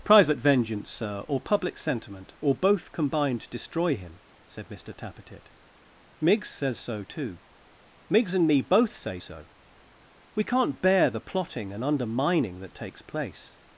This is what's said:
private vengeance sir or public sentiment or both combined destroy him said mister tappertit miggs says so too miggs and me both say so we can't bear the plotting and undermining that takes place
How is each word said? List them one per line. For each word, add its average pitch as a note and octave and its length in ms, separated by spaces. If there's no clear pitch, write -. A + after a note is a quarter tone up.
private D3+ 360
vengeance A2+ 500
sir G#2 380
or C#3 120
public F#3 380
sentiment G#2 640
or C#3 140
both G3 360
combined C#3+ 580
destroy E3 460
him F2+ 260
said - 200
mister G#2 260
tappertit - 580
miggs F#3 300
says C3 300
so G#2+ 240
too G#2+ 340
miggs F#3+ 240
and F3+ 140
me D3 140
both G#3+ 340
say F#2 240
so D#2+ 300
we G#3+ 80
can't A#3 360
bear F#3 300
the G#2+ 100
plotting A#2+ 520
and G#2+ 100
undermining B2+ 760
that F#2 140
takes - 280
place - 540